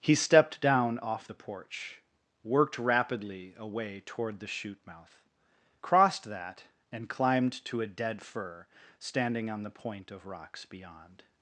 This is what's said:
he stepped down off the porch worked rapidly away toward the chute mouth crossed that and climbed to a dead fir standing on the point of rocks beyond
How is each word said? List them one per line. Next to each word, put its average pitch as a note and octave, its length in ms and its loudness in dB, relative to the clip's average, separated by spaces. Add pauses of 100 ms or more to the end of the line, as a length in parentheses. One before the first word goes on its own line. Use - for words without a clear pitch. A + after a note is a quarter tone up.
he D3+ 140 6
stepped - 460 6
down B2 360 2
off A2 320 -6
the G2+ 80 -12
porch - 640 -12 (440)
worked C#3 340 4
rapidly G#2+ 800 0
away G#2 460 -6
toward A2 340 -6
the G2+ 80 -10
chute - 400 -10
mouth E2 320 -20 (640)
crossed F#3 440 6
that F#2 380 -10 (280)
and A2+ 180 -8
climbed B2+ 560 2
to A#2 160 -4
a A2 60 -4
dead A2+ 340 -6
fir F2 460 -10 (320)
standing A#2 500 -2
on G#2 140 -6
the G#2 80 -10
point G2+ 400 -10
of F#2 160 -14
rocks F2 380 -14
beyond F2+ 580 -18 (180)